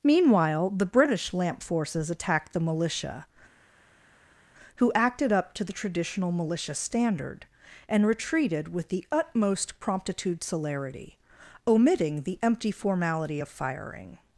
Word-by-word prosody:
Meanwhile 200 - +5
the 200 +1 +1
British 240 - +3
lamp 180 -2 -2
forces 160 -1 -3
attacked 160 -2 -1
the 180 - -1
militia, 165 -1 -3 1.5
who 245 -2 +4
acted 245 +3 +3
up 185 -2 +1
to 210 - -4
the 200 - -8
traditional 180 -2 -3
militia 170 -3 -3
standard, 230 - -2 0.4
and 210 -1 +4
retreated 225 - 0
with 175 -2 -5
the 185 -2 -3
utmost 235 - 0
promptitude 190 -3 -3
celerity, 140 -7 -6 0.5
omitting 225 - +4
the 185 +4 -6
empty 230 -1 +1
formality 165 -6 -1
of 145 -1 -6
firing. 130 -10 -8
180 Hz, 120 wpm, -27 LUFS, 160-220 Hz, 1.5 s, Meanwhile